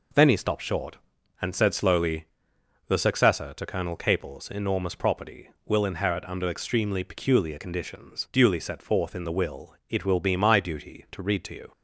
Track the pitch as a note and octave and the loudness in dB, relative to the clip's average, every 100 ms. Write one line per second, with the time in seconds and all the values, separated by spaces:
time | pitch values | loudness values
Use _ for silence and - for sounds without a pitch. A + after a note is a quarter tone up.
0 | _ - D3+ G2+ - D#2+ - F2+ C#2+ - | _ 6 6 6 0 -4 -2 -4 -4 -14
1 | _ _ _ _ F#2 - G#2+ - G2 F2 | _ _ _ _ -6 2 2 4 2 4
2 | E2+ D#2 - _ _ _ _ _ _ F#2 | 2 -4 -8 _ _ _ _ _ _ 2
3 | A2 - A#2+ - C#2+ - F#2 F#2 F2+ E2 | 2 4 4 4 -8 -8 -6 -4 -4 -2
4 | - F#2 D2 C#2 - G2+ G2 F#2+ F2+ - | 0 -2 -2 -12 -10 -6 -2 -2 -4 -2
5 | A2 - - - - _ - G#2 G2+ F2 | -2 -2 -8 -16 -20 _ -2 0 0 -2
6 | F#2+ F2 F2+ F#2 F2+ E2+ - A#2+ G#2 F#2+ | -2 -2 -6 -4 -4 -4 -2 -2 0 -2
7 | F#2 - - B2 D#2+ D2 F2+ F2 - - | -6 -6 2 2 2 -6 -6 -6 -6 -14
8 | - - - C3 A#2 F2 - E2 - G#2 | -14 -12 -4 4 4 4 -4 -10 -2 -2
9 | E2+ F#2 E2+ E2+ E2 C#2 D#2 _ _ A2 | -2 -4 -4 -2 -2 -4 -14 _ _ -4
10 | G2 F#2 F#2 F#2 G#2+ A2 F2+ D#2 D2+ D2 | 0 0 2 2 4 4 2 -8 -10 -18
11 | - - F#2 G2+ - E2+ C2 _ | -16 -8 -2 -2 -4 -14 -14 _